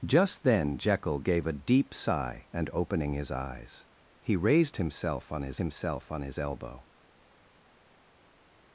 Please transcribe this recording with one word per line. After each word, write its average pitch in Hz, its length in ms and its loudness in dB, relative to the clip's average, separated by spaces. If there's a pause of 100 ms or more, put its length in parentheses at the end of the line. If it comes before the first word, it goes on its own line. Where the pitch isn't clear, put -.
Just 165 380 2
then 80 360 4
Jekyll 90 400 0
gave 85 260 2
a 80 80 0
deep 123 400 2
sigh, 64 580 -2
and 85 220 -2
opening 82 400 0
his 71 160 -4
eyes, 64 560 -8 (340)
he 107 160 2
raised 135 420 4
himself 78 540 -2
on 76 120 -4
his 67 160 -6
himself 80 540 -4
on 76 120 -4
his 67 160 -6
elbow. 67 500 -6 (1900)